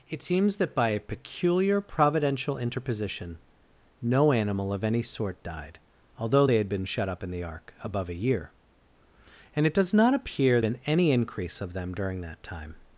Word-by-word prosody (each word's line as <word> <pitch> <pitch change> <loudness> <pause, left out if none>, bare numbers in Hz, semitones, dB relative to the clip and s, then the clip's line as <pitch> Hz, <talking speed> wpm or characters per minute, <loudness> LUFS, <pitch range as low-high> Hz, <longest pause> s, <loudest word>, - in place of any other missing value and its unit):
"It 155 - -8
seems 195 +3 +1
that 185 -5 -1
by 120 -4 +3
a 105 -1 -1
peculiar 185 - 0
providential 145 -6 +1
interposition, 115 -9 -5 0.6
no 135 +5 +4
animal 100 -5 0
of 100 - -5
any 110 +2 +1
sort 110 -5 -5
died, 75 -4 -11 0.4
although 140 +5 +4
they 125 -4 +5
had 105 -2 +1
been 95 -1 -3
shut 95 0 -2
up 90 0 -7
in 90 - -7
the 90 -1 -6
ark 80 -1 -12
above 100 -5 -5
a 85 - -6
year; 120 +7 -2 1.0
and 150 +1 +3
it 155 - +1
does 195 -1 +3
not 230 +5 +6
appear 130 - +2
been 115 +2 -1
any 155 +1 +4
increase 115 -8 -2
of 90 -3 -8
them 90 -1 -6
during 95 -1 -4
that 80 -2 -13
time. 80 -2 -12
115 Hz, 180 wpm, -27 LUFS, 95-150 Hz, 1.0 s, not